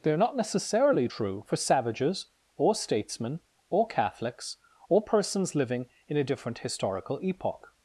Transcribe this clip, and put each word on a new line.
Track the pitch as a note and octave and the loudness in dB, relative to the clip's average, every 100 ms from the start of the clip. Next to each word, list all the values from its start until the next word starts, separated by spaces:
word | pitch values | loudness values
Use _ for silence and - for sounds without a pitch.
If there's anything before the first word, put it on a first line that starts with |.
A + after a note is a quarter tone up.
They | D#3 | 2
are | D#3 | 2
not | A#3 | 2
necessarily | C4+ G#3+ F#3+ - G#3+ C#4+ G#3+ | 0 -2 -2 0 2 4 4
true | A#2+ - G2+ G2 | 2 0 -4 -4
for | - | -4
savages | D#3 - D3 A#2 - C3+ F#3+ - _ _ | -4 2 2 2 0 0 -2 -10 _ _
or | - D#3 | 0 2
statesmen | G#3+ - A2+ - - A#2 D#3 _ _ _ | 2 0 -2 -2 -6 -6 -6 _ _ _
or | F#3 A3+ | 0 0
Catholics | - G2+ - A2+ - - - _ _ - | 0 -2 -2 -8 -6 -14 -14 _ _ 2
or | F#3 | 2
persons | G#3+ G#3+ F#3 G3 F#3 | 4 2 2 -2 0
living | D3+ A#2+ B2 B2+ _ _ | 0 0 -2 -6 _ _
in | D3 | -2
a | |
different | C3 C3+ B2 A2+ | 0 -2 -4 -6
historical | B2 - G#2 F#2+ - C3+ | -8 -4 -2 -4 -6 -4
epoch. | F#3 F#3 G#2 - - _ | -4 -2 -4 -6 -16 _